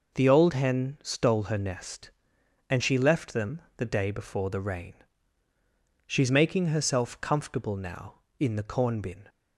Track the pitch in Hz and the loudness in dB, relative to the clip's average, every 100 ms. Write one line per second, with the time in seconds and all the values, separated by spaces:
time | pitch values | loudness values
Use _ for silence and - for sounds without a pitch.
0 | _ - 131 143 175 131 135 127 131 143 | _ 2 6 8 6 4 0 0 -4 -8
1 | - - 127 110 98 107 98 92 - - | -12 0 2 2 0 -4 -4 -8 -14 -16
2 | - _ _ _ _ _ _ 127 - 131 | -18 _ _ _ _ _ _ -2 2 4
3 | 135 165 - 117 107 160 _ - 117 107 | 4 2 -2 -6 -6 -8 _ -8 -2 -2
4 | 98 101 - 101 95 98 98 87 85 - | -2 -4 -8 -4 -4 -4 -4 -6 -10 -20
5 | _ _ _ _ _ _ _ _ _ _ | _ _ _ _ _ _ _ _ _ _
6 | _ - 127 135 160 190 175 156 - 127 | _ 0 2 4 4 2 0 0 0 -2
7 | 120 - - 151 - 127 110 98 92 90 | -2 -8 -2 -2 -2 -6 -4 -6 -8 -10
8 | - _ _ _ 135 107 107 - 123 113 | -14 _ _ _ -2 -2 -4 -2 0 -2
9 | 101 92 104 _ _ | -6 -12 -20 _ _